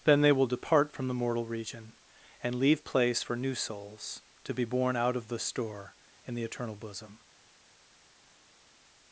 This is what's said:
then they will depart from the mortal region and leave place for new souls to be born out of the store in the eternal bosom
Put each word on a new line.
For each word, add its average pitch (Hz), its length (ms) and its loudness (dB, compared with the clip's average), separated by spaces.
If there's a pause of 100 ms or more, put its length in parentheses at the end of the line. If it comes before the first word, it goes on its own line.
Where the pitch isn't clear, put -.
then 147 180 6
they 147 100 8
will 135 160 6
depart 147 460 2
from 131 160 -4
the 127 60 -2
mortal 120 320 0
region 113 460 -8 (500)
and 123 120 0
leave 139 300 4
place 123 380 2
for - 160 -4
new 131 200 -2
souls 104 680 -10 (220)
to 131 100 -6
be 123 100 0
born 127 320 0
out 123 200 2
of 113 120 -6
the 117 120 -4
store 107 560 -6 (300)
in 123 100 -6
the 117 80 -2
eternal 113 320 -6
bosom 104 440 -14 (1900)